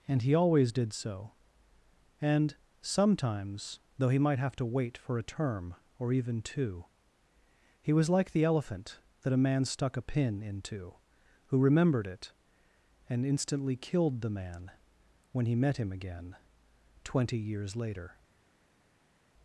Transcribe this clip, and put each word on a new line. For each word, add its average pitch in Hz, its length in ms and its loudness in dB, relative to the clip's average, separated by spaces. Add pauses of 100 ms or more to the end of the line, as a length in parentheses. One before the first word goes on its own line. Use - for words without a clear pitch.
And 131 160 2
he 139 120 4
always 160 360 6
did 113 220 -2
so, 104 380 -10 (880)
and 151 360 2 (260)
sometimes, 107 960 0 (180)
though 127 120 2
he 131 80 4
might 143 220 2
have 131 180 -4
to 131 80 -2
wait 120 320 -4
for 123 200 -6
a 113 60 -4
term 98 520 -4 (240)
or 123 120 -2
even 120 300 0
two, 107 440 -6 (960)
he 151 120 0
was 156 160 4
like 185 220 2
the 156 120 2
elephant 151 560 0 (240)
that 131 100 0
a 131 40 4
man 135 280 4
stuck - 320 -4
a 123 40 -4
pin 117 400 -2
into, 98 540 -10 (520)
who 131 120 2
remembered 139 480 6
it - 260 -12 (760)
and 123 180 -2
instantly 139 500 0
killed 147 460 0
the 113 80 -4
man 92 420 -8 (600)
when 123 140 0
he 117 100 2
met 135 220 2
him 104 140 -4
again 92 440 -10 (680)
twenty 123 340 0
years 104 380 -6
later. 104 420 -8 (1300)